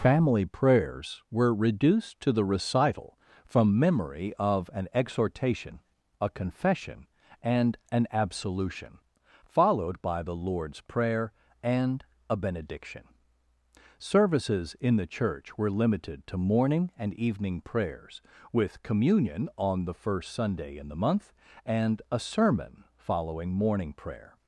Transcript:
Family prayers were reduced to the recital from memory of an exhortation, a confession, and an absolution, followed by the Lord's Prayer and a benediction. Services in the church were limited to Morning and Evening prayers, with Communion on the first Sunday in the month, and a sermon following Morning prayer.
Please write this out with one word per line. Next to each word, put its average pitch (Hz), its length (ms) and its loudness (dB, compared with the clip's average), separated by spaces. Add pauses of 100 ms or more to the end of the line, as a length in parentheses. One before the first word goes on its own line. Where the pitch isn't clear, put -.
Family 131 440 4
prayers - 840 0
were 120 240 2
reduced 117 680 2
to 135 100 2
the 110 120 2
recital 101 760 0 (260)
from 107 320 6
memory 101 600 2
of 101 340 2
an 95 220 -4
exhortation, 120 840 -2 (400)
a 104 80 -2
confession, - 800 -4 (340)
and 120 380 2 (140)
an 120 200 2
absolution, 95 880 -4 (440)
followed 139 580 2
by 87 220 -2
the 85 140 -6
Lord's 85 460 -4
Prayer 113 500 -2 (320)
and 127 400 0 (260)
a 113 60 2
benediction. 85 720 -8 (920)
Services 131 800 0
in 123 160 2
the 95 120 2
church - 520 -6
were 104 220 0
limited 98 480 -2
to 95 100 -6
Morning 131 580 2
and 104 180 -4
Evening 101 460 -2
prayers, - 600 -6 (300)
with 107 320 -2
Communion 117 640 2 (100)
on 95 260 0
the 87 100 -6
first 98 380 -6
Sunday 80 440 -4
in 71 100 -12
the 73 100 -10
month, 143 360 -2 (340)
and 110 340 0 (120)
a 123 80 -2
sermon 156 640 -2 (120)
following 85 540 -4
Morning 98 420 0
prayer. 60 420 -14 (120)